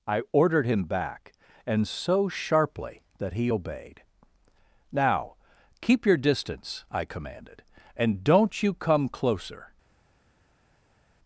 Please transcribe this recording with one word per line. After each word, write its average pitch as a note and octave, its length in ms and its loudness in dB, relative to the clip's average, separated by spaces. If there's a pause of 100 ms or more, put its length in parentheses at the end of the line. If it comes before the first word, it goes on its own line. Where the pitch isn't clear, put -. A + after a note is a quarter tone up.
I G#2+ 140 0 (100)
ordered D#3 340 4
him A2 200 0
back, E2+ 480 -6 (320)
and G#2+ 220 0
so G3 400 0
sharply D3+ 760 -2 (160)
that F#2 140 -4
he A#2+ 180 0
obeyed. E2 540 -6 (880)
"Now B2 440 0 (460)
keep A#3+ 240 2
your F#3+ 120 4
distance," - 760 -4
I E2+ 120 -4
commanded, - 580 -12 (340)
"and A2 260 0
don't F#3 400 4
you G3+ 120 0
come D3 340 0
closer!" - 640 -4 (1500)